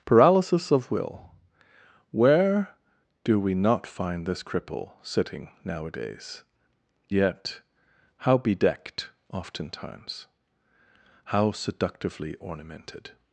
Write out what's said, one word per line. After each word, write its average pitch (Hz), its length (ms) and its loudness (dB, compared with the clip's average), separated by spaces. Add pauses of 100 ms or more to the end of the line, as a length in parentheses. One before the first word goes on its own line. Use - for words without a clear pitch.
Paralysis 175 640 6
of 135 200 0
will, - 400 -6 (800)
where 185 580 4 (540)
do 107 160 4
we 98 140 2
not 107 340 2
find 87 380 -6
this 90 180 -4
cripple 71 580 -8
sitting - 500 -6 (120)
nowadays! 78 800 -10 (680)
Yet - 480 -2 (580)
how 131 180 2
bedecked 98 720 -2 (200)
oftentimes' - 960 -12 (1000)
How 104 260 2
seductively 90 880 -6
ornamented! 80 720 -14 (220)